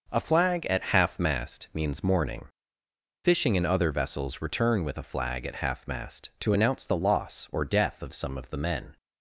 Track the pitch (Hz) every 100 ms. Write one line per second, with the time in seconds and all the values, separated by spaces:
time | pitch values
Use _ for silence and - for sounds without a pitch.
0 | - - - 160 180 175 - 95 - 95
1 | 87 - 82 65 - - - 78 78 69
2 | 92 92 69 57 55 _ _ _ _ _
3 | _ _ - 175 143 95 82 90 85 71
4 | 67 - 69 - 82 - 117 110 78 67
5 | 71 69 62 62 65 - 69 65 - -
6 | - - - _ 110 101 113 135 - 90
7 | 95 101 104 - - 80 73 101 104 -
8 | 67 - 69 67 64 71 80 76 - -
9 | _ _